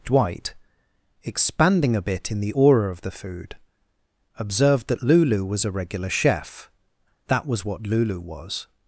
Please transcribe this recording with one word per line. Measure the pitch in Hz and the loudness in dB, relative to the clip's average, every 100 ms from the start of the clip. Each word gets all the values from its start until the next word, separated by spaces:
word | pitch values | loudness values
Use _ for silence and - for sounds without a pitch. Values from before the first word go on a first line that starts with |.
Dwight, | - 135 95 87 - - _ _ _ _ _ _ | 2 2 2 -4 -12 -14 _ _ _ _ _ _
expanding | - - - - 170 190 139 | -10 -6 -6 2 2 4 2
a | 110 | 0
bit | 92 92 - | -2 -4 -4
in | 107 | -4
the | 104 | -2
aura | 135 139 127 101 | 4 6 6 2
of | 87 | -6
the | 95 | -10
food, | - 98 87 - - _ _ _ _ _ _ _ - | -10 -12 -12 -14 -18 _ _ _ _ _ _ _ -10
observed | 104 101 139 139 - | -6 2 4 2 0
that | 123 | -2
Lulu | 123 170 156 104 | 4 4 6 0
was | 95 101 | 0 -2
a | 107 | -2
regular | 95 90 92 92 | -4 -6 -6 -6
chef, | - 147 85 - - - _ _ _ _ _ - | 0 0 0 -6 -20 -20 _ _ _ _ _ -4
that | 127 | -4
was | 151 113 | -2 -6
what | 104 95 | -4 -8
Lulu | 107 113 117 92 | -2 0 0 -4
was. | 85 78 90 - - _ | -10 -14 -12 -12 -12 _